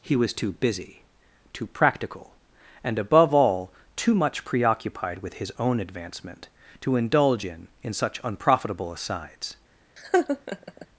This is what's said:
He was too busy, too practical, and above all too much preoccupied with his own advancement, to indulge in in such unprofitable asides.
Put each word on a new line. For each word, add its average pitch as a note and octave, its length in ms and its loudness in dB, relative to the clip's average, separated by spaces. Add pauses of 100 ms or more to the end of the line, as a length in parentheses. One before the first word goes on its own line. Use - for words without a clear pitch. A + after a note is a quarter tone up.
He D3+ 120 0
was A#2+ 180 2
too G#2 200 -4
busy, F#2+ 520 -4 (480)
too - 140 -8
practical, - 680 0 (480)
and A2+ 140 -2
above D3 380 6
all G2 360 4 (240)
too A#3 200 2
much D#3 280 -2
preoccupied A2 760 0
with F#2 160 -10
his F#2+ 240 -8
own A#2+ 200 0
advancement, F2 720 -12 (300)
to C3 160 0
indulge B2 500 2
in E2+ 240 -10 (140)
in A#2 100 -6
such - 320 -4
unprofitable G2+ 680 0
asides. - 640 -10 (1400)